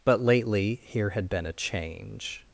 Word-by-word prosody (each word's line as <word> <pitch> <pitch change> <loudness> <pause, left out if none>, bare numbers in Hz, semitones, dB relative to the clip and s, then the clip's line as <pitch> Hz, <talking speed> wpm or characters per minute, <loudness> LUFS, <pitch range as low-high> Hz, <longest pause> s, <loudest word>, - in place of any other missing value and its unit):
But 125 -2 +6
lately 115 -2 +3
here 110 -4 -1
had 100 -4 -3
been 90 -4 -2
a 80 - -5
change. 80 0 -6
105 Hz, 165 wpm, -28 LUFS, 90-120 Hz, -, But